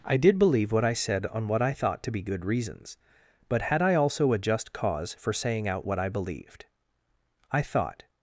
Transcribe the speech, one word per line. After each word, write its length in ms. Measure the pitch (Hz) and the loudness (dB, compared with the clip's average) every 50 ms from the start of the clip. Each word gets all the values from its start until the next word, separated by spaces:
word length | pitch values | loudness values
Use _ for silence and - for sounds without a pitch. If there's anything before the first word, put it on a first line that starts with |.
| - | -2
I 140 | - 135 | 0 0
did 220 | 131 135 185 202 190 | 6 6 6 6 6
believe 320 | 202 190 139 113 107 107 | 4 4 4 4 2 2
what 120 | 110 110 117 | 2 2 2
I 100 | 117 120 | 2 0
said 340 | - - - 101 98 98 | -2 -2 -2 -2 -2 -2
on 200 | - - 113 110 | -4 -4 -4 -2
what 140 | 104 107 110 | 0 0 0
I 120 | 120 135 135 | 0 -2 -2
thought 280 | - - 101 87 - - | -2 -2 -2 -2 -2 -6
to 80 | 123 | -6
be 120 | 113 101 95 | -6 -4 -4
good 200 | 104 98 90 87 | -4 -6 -4 -2
reasons; 540 | 95 113 123 117 104 - - - - - _ _ _ _ _ _ _ _ _ _ | -2 -2 -2 -2 -6 -10 -14 -16 -20 -20 _ _ _ _ _ _ _ _ _ _
but 140 | _ 120 117 | _ -2 0
had 220 | - - 147 160 180 | 2 0 0 2 2
I 100 | 190 180 | 4 4
also 400 | 160 143 143 - - 151 131 117 | 4 2 2 2 2 2 2 2
a 60 | 101 | 2
just 340 | 101 110 110 110 - - - | 2 0 0 0 -2 -10 -8
cause 400 | - - 101 82 76 82 - - | -2 -2 -2 -2 -2 -6 -8 -10
for 200 | - - 113 104 | -6 -4 -4 -4
saying 340 | - - 123 113 110 107 | -2 -2 -2 -2 -2 -2
out 200 | 101 92 95 - | -2 -4 -4 -2
what 140 | 95 98 92 | -2 -2 -2
I 80 | 92 | -2
believed? 600 | 98 98 104 92 90 82 62 - - - - - _ _ _ _ _ _ _ _ _ _ _ _ _ _ _ _ _ | -2 -2 -4 -4 -4 -6 -8 -10 -16 -20 -20 -20 _ _ _ _ _ _ _ _ _ _ _ _ _ _ _ _ _
I 120 | - 147 147 | -2 -2 -2
thought 420 | - - 127 85 58 50 - - _ _ _ | 0 0 0 0 0 -4 -12 -20 _ _ _